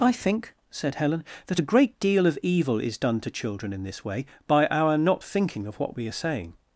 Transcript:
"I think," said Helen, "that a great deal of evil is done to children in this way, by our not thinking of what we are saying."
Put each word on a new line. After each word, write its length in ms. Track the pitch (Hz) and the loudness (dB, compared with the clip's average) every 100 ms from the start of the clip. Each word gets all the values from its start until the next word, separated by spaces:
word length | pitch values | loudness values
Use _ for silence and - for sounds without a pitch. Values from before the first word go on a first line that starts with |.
"I 100 | 240 | 2
think," 440 | 240 190 220 - _ _ | 2 -2 -2 -6 _ _
said 240 | - 143 | -6 -6
Helen, 280 | - 147 165 - - | 0 -2 -2 -6 -18
"that 160 | - 180 | -4 -2
a 40 | |
great 360 | 143 226 277 _ | 4 4 4 _
deal 260 | 196 196 | 2 4
of 140 | 175 - | 4 2
evil 380 | 175 180 135 110 | 0 2 2 0
is 180 | 120 107 | -2 -2
done 220 | 131 113 | 0 0
to 100 | - | -4
children 420 | - 113 101 101 | -6 -6 -6 -6
in 100 | 98 | -6
this 220 | 95 - | -8 -8
way, 220 | 107 101 139 - - | -6 -6 -8 -16 2
by 220 | 147 151 | 2 4
our 280 | 151 156 151 | 2 2 4
not 280 | 165 - | 2 0
thinking 420 | - 202 190 - | -2 -2 -2 -4
of 140 | 104 - | -8 -6
what 180 | - - | -6 -4
we 100 | 113 | -8
are 60 | |
saying." 400 | - 165 135 85 - _ | -6 -4 -4 -8 -14 _